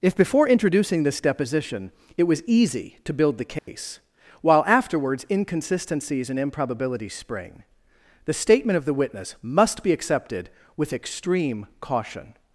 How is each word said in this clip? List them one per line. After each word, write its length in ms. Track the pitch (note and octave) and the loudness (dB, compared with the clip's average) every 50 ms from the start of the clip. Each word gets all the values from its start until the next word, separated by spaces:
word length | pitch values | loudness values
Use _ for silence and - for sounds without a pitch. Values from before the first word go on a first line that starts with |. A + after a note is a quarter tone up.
If 140 | - F#3 - | 2 2 4
before 340 | - F#3 - - C#4+ D4+ B3 | 4 2 4 6 4 6 6
introducing 540 | B3+ A#3 A3 F#3+ E3 G3+ G3+ - F#3 E3 D3 | 4 4 4 4 2 2 2 2 0 2 2
this 180 | C#3+ C#3 - | 0 -2 0
deposition 680 | - D3 C3+ - C#3+ A#2 C#3+ D#3 C#3 - B2 G2+ F#2+ F2+ _ _ _ _ - | -2 -2 0 0 -4 -2 -2 -4 -4 -4 -8 -10 -10 -12 _ _ _ _ 0
it 60 | - F3 | 0 2
was 200 | E3+ D#3+ D3 - | 2 2 0 2
easy 500 | - A#3 A#3 A#3+ D#3+ - A#2 - - _ _ _ | 2 4 4 4 2 0 -6 -8 -10 _ _ _
to 80 | - D3 | -8 0
build 240 | C3 D#3 D3 B2+ | 2 2 2 2
the 80 | G#2+ B2 | -2 -8
case, 540 | - - D#3 _ - - - - - - - _ _ _ _ _ - - _ | -8 -8 -12 _ -12 -16 -14 -14 -14 -16 -18 _ _ _ _ _ -20 -20 _
while 240 | - D#3+ D#3+ D3+ - | 4 6 6 6 6
afterwards 600 | F#3 A3 B3+ - - - D#3 C#3 C3 C3+ C3 - - | 4 2 2 2 0 -2 -2 0 0 -2 -4 -2 -2
inconsistencies 1000 | G3 G3 G3+ - F3+ E3 D3+ - F#3 F3 - - E3 D3 - - D3 C3 B2+ B2+ | -2 -2 0 -2 -4 -4 -2 -2 -4 -4 -2 -4 -4 -4 -4 -2 -4 -4 -2 -4
and 80 | C3 C3 | -4 -4
improbabilities 760 | C#3 C#3+ C#3 D#3 C#3+ B2 B2+ A#2 C3+ C3 B2 A2 A2 G2 - | -4 -4 -2 -4 -4 -4 -4 -4 -4 -4 -4 -6 -8 -10 -12
spring 500 | - - - - - F2 - - - - _ _ _ _ _ _ _ _ _ _ _ _ | -14 -12 -10 -10 -10 -10 -12 -18 -20 -20 _ _ _ _ _ _ _ _ _ _ _ _
the 80 | - | -6
statement 440 | D#3 - - - A3 C4+ - A#3 F#3+ | -4 -2 4 4 4 4 4 0 0
of 80 | E3 C3+ | 0 0
the 80 | D3+ C#3+ | 0 0
witness 400 | C3+ C#3 - - G2+ F#2 - - _ | 0 0 -2 -2 -12 -12 -14 -16 _
must 400 | - A2+ C3+ F3+ G#3+ G#3+ - - | -10 -2 4 4 4 4 2 -2
be 100 | - G3 | 0 0
accepted 560 | E3 D#3 - - D#3 B2+ - - A#2+ F2+ F2 - _ _ _ _ _ | 0 0 0 -2 -2 -2 -2 -4 -8 -8 -8 -10 _ _ _ _ _
with 160 | - D3+ C#3+ | -4 -4 -2
extreme 760 | C3+ A#2 - - - - - F3+ F3+ F#3 E3 C#3 A#2 G#2+ G#2 - _ _ | -2 -8 -6 -10 -12 -8 -2 0 0 0 0 -2 -4 -6 -8 -14 _ _
caution. 540 | - - C3+ A#2 A2 - - A2 - A2 - _ _ _ | -6 -4 -2 -4 -4 -4 -12 -16 -16 -16 -20 _ _ _